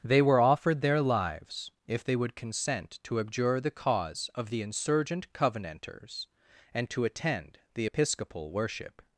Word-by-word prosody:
They 135 +2 +7
were 140 -3 +7
offered 145 +4 +5
their 145 +1 +4
lives 100 - -1 0.2
if 115 +1 -3
they 130 -2 +1
would 120 -1 -2
consent 110 -6 -3
to 115 - -2
abjure 125 +4 +1
the 150 +3 -2
cause - - -1
of 120 -3 -6
the 115 -1 -2
insurgent 150 - -1
Covenanters, 85 -9 -3 0.5
and 120 +1 -2
to 125 - -1
attend 115 - -3 0.2
the 115 - -1
Episcopal 110 - -1
worship. - - -5
120 Hz, 150 wpm, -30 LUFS, 110-140 Hz, 0.5 s, They